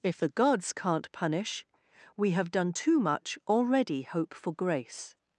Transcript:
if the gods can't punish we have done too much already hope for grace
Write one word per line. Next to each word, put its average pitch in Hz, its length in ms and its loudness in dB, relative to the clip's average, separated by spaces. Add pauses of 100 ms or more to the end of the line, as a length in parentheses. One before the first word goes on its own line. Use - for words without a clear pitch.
if 180 180 0
the 160 100 2
gods 233 440 2
can't 165 400 -2
punish 170 540 -2 (500)
we 208 140 2
have 175 220 0
done 180 220 0
too 320 280 2
much 156 480 0
already 240 540 2
hope 160 320 -4
for - 200 -6
grace 156 640 -4 (240)